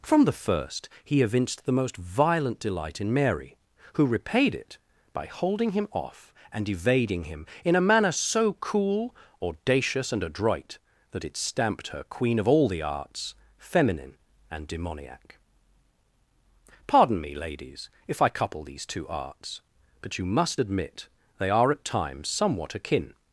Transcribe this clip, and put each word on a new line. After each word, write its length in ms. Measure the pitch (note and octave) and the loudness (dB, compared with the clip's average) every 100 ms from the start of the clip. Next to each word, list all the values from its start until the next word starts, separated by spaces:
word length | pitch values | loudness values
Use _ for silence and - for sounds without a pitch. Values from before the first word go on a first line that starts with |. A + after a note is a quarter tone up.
From 240 | - D4+ | 6 6
the 60 | B3 | 6
first 580 | - - E2+ C2+ - - - | 4 0 0 0 -10 -14 -20
he 180 | - C#3+ | 0 2
evinced 440 | A2+ B2 B2+ - | 4 4 2 -2
the 60 | - | 0
most 240 | C3 B2+ | 0 0
violent 640 | - F2 G2+ D#3 E3+ C3+ G#2 | -6 -6 2 4 4 0 -2
delight 400 | A2 F2 D#2 - | -4 -4 -6 -4
in 140 | G#2 | 0
Mary, 440 | C3 C3+ D#2 C2 _ _ _ - | 2 2 2 -4 _ _ _ -8
who 120 | - | 0
repaid 500 | C#3+ G#2+ - A#3+ C#4+ | 2 2 0 2 2
it 220 | C#2 - - _ _ _ | -2 -12 -20 _ _ _
by 120 | - | -10
holding 460 | D2 - F3+ G#3 A#3 | -8 -4 -2 0 0
him 160 | F#3+ G3+ | 0 -2
off 420 | F#2 C2 - - _ - | -4 -6 -14 -20 _ -10
and 160 | G#2+ G#2 | -6 -4
evading 580 | F#2 G2 C3 A2+ F2+ | 0 2 2 2 -2
him 200 | D#2 D2+ - - | -4 -12 -14 -4
in 120 | F3 | 2
a 60 | F3+ | 4
manner 300 | F#3 A3 G3+ | 6 4 4
so 420 | D3+ - A3+ A3 | 0 -2 2 0
cool, 640 | - - G#3 G3 G#3 A#3+ - - _ | 0 -2 0 0 -2 -4 -10 -20 _
audacious 680 | F2 D#2+ - C3 - C3+ - | -6 -4 2 2 2 -4 -2
and 120 | A2+ | -4
adroit 560 | E2+ D#2 A2 D#2 - - _ _ _ | -4 0 0 0 -4 -20 _ _ _
that 140 | F#2+ | -8
it 120 | D#2+ - | -8 -6
stamped 520 | - - A2+ F2+ - | -6 -2 -2 -2 -8
her 140 | C#2+ | -12
queen 360 | - - A#2+ A#2 | -12 -4 0 2
of 80 | G#2 | 4
all 200 | D3+ B2+ | 4 4
the 140 | F2 | 0
arts 540 | D2+ D2 C#2 - - - _ _ | -4 -6 -8 -12 -12 -14 _ _
feminine 580 | - F3+ C3 D#2+ C2 - _ _ _ | -2 2 2 0 -8 -20 _ _ _
and 180 | D#2 D2+ | -12 -8
demoniac. 720 | D#2+ F2 D2+ C2+ C2 _ - _ _ _ _ _ _ _ _ _ _ _ _ - - - | -8 -8 -8 -12 -18 _ -20 _ _ _ _ _ _ _ _ _ _ _ _ -20 -18 4
Pardon 340 | C#4+ E3 F#2+ | 6 6 2
me, 140 | D2+ | -4
ladies, 540 | C#2+ D#2+ C#2+ B2+ - - _ - | -8 -8 -10 -12 -16 -18 _ -10
if 140 | D#3+ | 0
I 80 | C3+ | 0
couple 340 | - G#2+ D#2+ | 2 -4 -4
these 220 | D2 C#2 | -10 -12
two 220 | - F2+ D2+ | -10 -8 -6
arts, 540 | D#2+ C2+ - - - _ _ _ _ | -8 -8 -12 -16 -16 _ _ _ _
but 160 | - - | -12 -6
you 80 | |
must 360 | F2+ A#2 E3+ - | -2 0 0 -2
admit 500 | G#2+ G2 E2+ - - _ _ _ | -2 -2 -4 -10 -20 _ _ _
they 120 | F#2+ | 2
are 220 | G#2+ B2+ | 4 4
at 140 | D3 | 2
times 440 | - A2 D2+ C2+ - | -2 -2 -4 -6 -8
somewhat 440 | - G#3 G#2 D2+ | 0 0 0 -4
akin. 400 | G2 - C3+ C#2+ _ _ | -10 0 -2 -2 _ _